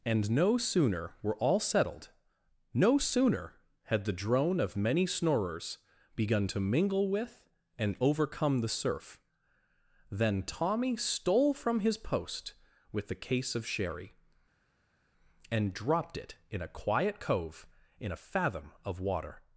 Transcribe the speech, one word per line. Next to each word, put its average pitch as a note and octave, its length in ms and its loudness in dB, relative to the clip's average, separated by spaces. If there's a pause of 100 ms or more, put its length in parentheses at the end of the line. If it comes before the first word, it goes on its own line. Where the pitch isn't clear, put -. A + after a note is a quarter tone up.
And A2 260 2
no F3+ 260 4
sooner G#2+ 640 0
were G#2 140 0
all D3+ 240 2
settled, - 500 0 (640)
no G#3 240 6
sooner G3 600 0 (240)
had G#2 220 -2
the G2+ 80 0
drone C3 460 0
of G#2+ 160 -2
many B2 300 2
snorers A2 760 -2 (360)
begun G#2 320 2
to G#2 120 -2
mingle F#3+ 500 2
with G#3 380 -4 (300)
and G#2 220 -2
overcome D3 600 2
the A2+ 80 -2
surf, - 520 -6 (880)
than G2+ 340 2
Tommy A3+ 520 -2
stole B3 580 2
from A#3 280 -2
his G#3+ 180 2
post - 540 -6 (380)
with G#2 180 -6
the F#2+ 60 -2
case - 380 -4
of A#2 140 -4
sherry, F2 460 -6 (1400)
and G#2 240 0
dropped D3+ 440 -2
it - 180 -12 (140)
in F#2+ 100 -6
a E2 80 -6
quiet C#3+ 500 0
cove F2 480 -4 (320)
in G2 140 -6
a E2 100 -8
fathom F#2+ 500 -4 (120)
of F#2 160 -6
water. F2 420 -4 (140)